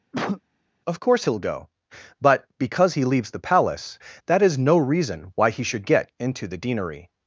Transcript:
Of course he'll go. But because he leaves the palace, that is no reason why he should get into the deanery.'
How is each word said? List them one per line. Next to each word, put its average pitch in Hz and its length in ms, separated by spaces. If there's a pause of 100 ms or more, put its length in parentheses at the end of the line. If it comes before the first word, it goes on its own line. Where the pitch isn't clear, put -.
(880)
Of - 140
course 247 240
he'll 117 160
go. 82 300 (520)
But 135 240 (140)
because 170 360
he 139 100
leaves 127 260
the 98 80
palace, 113 600 (280)
that 190 160
is 170 160
no 143 180
reason 123 580
why 110 160
he 123 120
should 110 220
get - 340
into 123 280
the 90 100
deanery.' 90 520 (180)